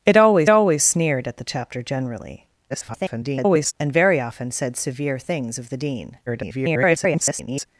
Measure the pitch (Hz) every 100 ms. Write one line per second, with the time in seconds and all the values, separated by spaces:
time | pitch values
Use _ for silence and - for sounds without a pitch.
0 | - 208 220 196 156 214 202 151 - 170
1 | 160 131 123 - 123 135 120 123 120 135
2 | 127 110 - - _ _ _ 185 - -
3 | 190 117 123 135 196 165 147 - 147 147
4 | 190 156 120 - 123 - 127 123 - 127
5 | 143 131 - 170 117 127 120 131 147 123
6 | 76 - - 117 95 127 131 147 180 165
7 | 190 151 - - - 135 -